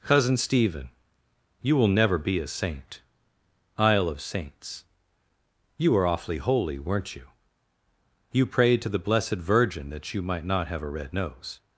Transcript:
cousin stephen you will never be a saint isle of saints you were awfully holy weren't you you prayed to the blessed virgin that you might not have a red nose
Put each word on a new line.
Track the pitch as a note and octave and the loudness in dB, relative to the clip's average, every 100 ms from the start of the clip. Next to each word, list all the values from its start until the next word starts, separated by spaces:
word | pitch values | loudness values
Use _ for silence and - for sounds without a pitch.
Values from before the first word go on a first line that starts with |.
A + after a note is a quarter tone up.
cousin | - C#3+ B2 | 4 4 4
stephen | B2+ - C3 A2 D2+ C2 _ _ _ _ _ _ _ | 0 2 2 2 -2 -12 _ _ _ _ _ _ _
you | B2 | 0
will | D3 A2 | 4 4
never | G2 A2 E2+ | 6 4 2
be | D#2 F#2 | 0 -2
a | C#2+ | -4
saint | - F#2 C#2 - - _ _ _ _ _ _ _ - | -6 -6 -6 -14 -20 _ _ _ _ _ _ _ 0
isle | G#2+ G#2 F2 | 2 4 0
of | C#2+ | -4
saints | - F#2+ D2 _ - - _ _ _ _ _ _ _ _ _ - | -8 -8 -8 _ -16 -16 _ _ _ _ _ _ _ _ _ -2
you | D#3+ | 2
were | G#2 F2+ | 4 2
awfully | E2+ - D#2 | 0 -4 -4
holy | E2 C3 E2+ C#2+ | 0 0 0 -6
weren't | D2 G2+ F#2+ | -4 -4 -4
you | - - _ _ _ _ _ _ _ _ _ _ | -14 -18 _ _ _ _ _ _ _ _ _ _
you | B2+ B2+ | 0 2
prayed | - B2 A#2+ | 4 4 4
to | A2+ | 0
the | G2 | -4
blessed | F#2+ A2+ - | 0 0 0
virgin | F#2+ E2+ A2 A#2 E2+ C#2+ | -4 2 2 2 -2 -10
that | D2 - | -10 -8
you | G#2 | -6
might | F2+ F2 | -4 -6
not | E2+ F#2+ E2+ | -2 -2 -2
have | E2 | -6
a | D2 | -6
red | D2+ C#2 | -8 -6
nose | F2+ E2 C2 - - _ | -4 -4 -8 -18 -18 _